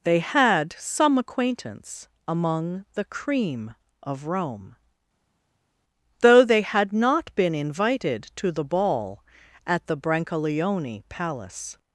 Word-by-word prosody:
They 170 0 +3
had 170 - +3
some 300 -4 +2
acquaintance 250 0 -6 0.2
among 165 +3 -3
the 205 - -4
"cream" 160 - -4 0.3
of 140 +1 -9
Rome, 155 - -6 1.4
though 240 +1 +10
they 225 -4 +4
had 205 +1 0
not 255 +9 +1
been 175 -6 +1
invited 205 - -2
to 190 -4 -2
the 160 -2 -5
ball 135 - -2 0.4
at 175 -1 -2
the 160 - -2
Brancaleone 160 - -3
palace. 155 - -8
170 Hz, 110 wpm, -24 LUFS, 150-215 Hz, 1.4 s, though